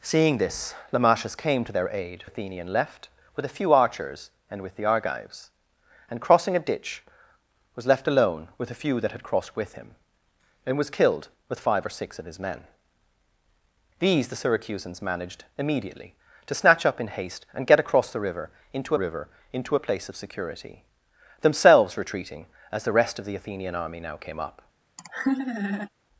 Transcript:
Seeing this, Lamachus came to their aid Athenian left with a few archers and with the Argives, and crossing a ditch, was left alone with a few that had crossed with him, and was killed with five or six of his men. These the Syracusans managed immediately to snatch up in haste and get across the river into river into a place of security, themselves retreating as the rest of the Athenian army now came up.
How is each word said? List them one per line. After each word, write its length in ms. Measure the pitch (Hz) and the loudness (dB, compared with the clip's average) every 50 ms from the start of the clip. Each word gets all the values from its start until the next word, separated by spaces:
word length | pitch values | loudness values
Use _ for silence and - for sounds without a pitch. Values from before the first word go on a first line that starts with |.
| - | -4
Seeing 360 | - - 160 160 156 139 107 | 2 4 4 4 4 4 2
this, 340 | 95 87 - - - - - - - - | 0 -2 -2 -6 -8 -10 -12 -14 -10 -2
Lamachus 460 | - 139 120 117 113 - - 107 - | 0 4 6 6 4 4 0 -8 -10
came 260 | - - 160 139 127 113 | -4 -2 0 0 0 -2
to 80 | - | 0
their 160 | 101 92 90 - | 0 0 0 0
aid 340 | 107 101 90 87 90 87 - | -2 -6 -6 -8 -12 -14 -16
Athenian 500 | - - - 101 95 95 90 85 90 95 | -14 -10 -10 -8 -8 -8 -10 -8 -2 0
left 340 | 113 147 - - - - _ _ _ _ _ _ | -2 -2 -2 -8 -20 -20 _ _ _ _ _ _
with 120 | - 131 | -8 -8
a 100 | - - | -8 -6
few 160 | - 202 175 | -4 4 6
archers 560 | 151 135 120 113 - - 82 67 69 - - - _ _ _ _ | 8 8 8 4 2 -6 -10 -10 -10 -14 -16 -20 _ _ _ _
and 100 | 104 101 | -10 -10
with 160 | 95 92 - | -10 -10 -8
the 80 | - 104 | -2 0
Argives, 680 | 107 113 110 - 85 65 58 50 50 - - - _ _ _ _ _ _ _ _ _ _ - _ _ | 2 2 2 0 -2 -6 -6 -10 -14 -18 -18 -20 _ _ _ _ _ _ _ _ _ _ -20 _ _
and 100 | 120 117 | -12 -10
crossing 340 | - - 170 170 - 208 180 | 6 6 6 6 6 0 -2
a 80 | 175 | 0
ditch, 400 | 151 - 104 - - - - - _ - _ _ - _ _ _ _ _ _ _ _ _ _ | 0 -2 -4 -4 -4 -12 -12 -12 _ -20 _ _ -20 _ _ _ _ _ _ _ _ _ _
was 120 | 123 117 | -6 2
left 200 | 127 131 127 - | 2 2 4 4
alone 420 | 160 143 135 117 95 82 78 80 - - _ | 2 4 4 4 4 0 -4 -10 -16 -10 _
with 120 | 127 - | -8 -8
a 100 | 120 - | -8 -6
few 200 | - 151 131 117 | -4 -2 -2 0
that 120 | 107 101 | -2 -4
had 100 | - 104 | -6 -6
crossed 340 | - - - 92 - - _ | -8 -2 -2 -2 -2 -2 _
with 160 | 113 104 - | -6 -6 -6
him, 200 | - - - - - _ _ _ _ _ _ _ _ _ _ _ _ _ _ | -8 -18 -18 -18 -20 _ _ _ _ _ _ _ _ _ _ _ _ _ _
and 100 | 131 131 | -4 -2
was 140 | 147 143 - | -2 -2 -4
killed 380 | - - 175 123 85 71 - - _ _ _ _ | 2 4 4 4 4 0 -8 -14 _ _ _ _
with 100 | 131 - | -12 -2
five 280 | - 120 107 98 82 | 0 0 0 0 -2
or 60 | - | -4
six 260 | - - 104 - - - | -8 -8 -10 -10 -10 -14
of 80 | 80 | -14
his 120 | 87 82 90 | -14 -12 -8
men. 220 | 95 95 80 - - - _ _ _ _ _ _ _ _ _ _ _ _ _ _ _ _ _ _ _ _ _ _ _ _ _ _ | -8 -8 -8 -10 -14 -20 _ _ _ _ _ _ _ _ _ _ _ _ _ _ _ _ _ _ _ _ _ _ _ _ _ _
These 300 | 185 190 185 151 117 - | 2 2 4 2 0 -2
the 80 | 123 | -8
Syracusans 640 | - - 131 113 104 - - 104 95 - 90 90 - | -4 0 0 0 0 0 -6 -8 -8 -8 -10 -12 -6
managed 440 | 104 95 90 87 87 90 - - - _ _ | -4 -4 -4 -4 -6 -10 -12 -18 -20 _ _
immediately 560 | - 143 147 151 131 101 92 - - - - _ _ _ _ - - _ | -6 -2 -2 -2 -2 -4 -6 -12 -14 -18 -20 _ _ _ _ -20 -20 _
to 100 | - - | -8 -6
snatch 300 | - - 180 165 - - | 4 6 6 4 6 4
up 160 | 156 - - | 0 0 0
in 80 | 120 104 | -8 -8
haste 380 | - - 95 90 - - - _ - | -6 -8 -8 -8 -10 -14 -18 _ -8
and 120 | - 131 | -8 8
get 140 | - 151 151 | 8 8 8
across 320 | 151 - - 131 - - | 8 4 2 2 2 2
the 80 | - 113 | -6 -4
river 300 | 104 95 85 85 78 - _ _ _ _ - | -4 -4 -4 -6 -10 -12 _ _ _ _ -8
into 200 | 135 135 - 160 | -8 -2 -2 0
river 320 | 143 95 85 80 78 73 - _ _ _ _ - | 0 0 -2 -4 -6 -10 -10 _ _ _ _ -8
into 220 | 127 127 - 147 | -8 -2 0 -2
a 80 | 139 | 0
place 280 | - - 104 92 - - | 0 -2 -4 -4 -4 -12
of 60 | - | -12
security, 680 | - - 98 - - 92 82 - - - - - - _ _ _ _ _ _ _ _ _ _ - _ | -14 -14 -12 -10 -8 -8 -8 -10 -12 -16 -20 -20 -20 _ _ _ _ _ _ _ _ _ _ -16 _
themselves 560 | - 156 147 - - 180 160 127 104 92 - | 2 2 2 8 10 10 10 10 8 4 0
retreating 480 | - 95 - - 95 87 - 76 76 82 _ _ - - - | -8 -6 -6 -6 -8 -8 -10 -14 -16 -18 _ _ -20 -16 -8
as 140 | 107 110 - | -8 -4 -4
the 80 | 120 | 2
rest 260 | 104 113 117 - - - | 2 2 2 2 -4 -8
of 60 | 101 | -8
the 120 | 104 101 | -8 -8
Athenian 380 | 95 - 110 101 95 95 92 87 | -8 -8 -10 -10 -8 -8 -6 -6
army 260 | 87 85 80 85 85 | -6 -6 -6 -10 -10
now 160 | 85 80 76 | -10 -12 -12
came 220 | 76 - 78 78 80 | -12 -12 -12 -8 -8
up. 240 | 78 78 - - _ _ _ _ _ _ _ - - - - - - 269 269 262 254 254 226 214 196 196 202 202 208 - _ _ _ _ _ | -8 -8 -10 -18 _ _ _ _ _ _ _ -20 -20 -16 -12 -4 -2 -2 -2 -2 -4 -8 -6 -6 -4 -4 -4 -6 -8 -12 _ _ _ _ _